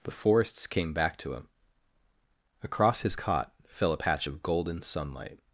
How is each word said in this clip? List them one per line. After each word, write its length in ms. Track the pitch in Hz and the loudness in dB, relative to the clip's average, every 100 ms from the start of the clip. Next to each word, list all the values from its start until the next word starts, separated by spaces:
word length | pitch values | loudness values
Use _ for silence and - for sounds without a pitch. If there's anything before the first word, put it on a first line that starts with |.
The 80 | - | -8
forests 540 | - 107 113 110 - | 0 4 6 4 -2
came 280 | - - 82 | -2 -2 -2
back 220 | 80 80 - | 0 -2 -2
to 160 | 67 | -8
him. 120 | 62 - _ _ _ _ _ _ _ _ _ _ _ | -10 -12 _ _ _ _ _ _ _ _ _ _ _
Across 380 | - - 107 - | -10 4 4 4
his 140 | 104 | 0
cot 400 | - - 78 - _ - | 0 0 0 -2 _ -20
fell 240 | - 92 | 0 0
a 60 | |
patch 340 | 76 - 78 76 | 2 0 0 -2
of 160 | 76 | -6
golden 400 | - 85 85 85 | 0 0 0 -4
sunlight. 560 | - - 73 65 - - _ | -4 -4 -4 -8 -12 -16 _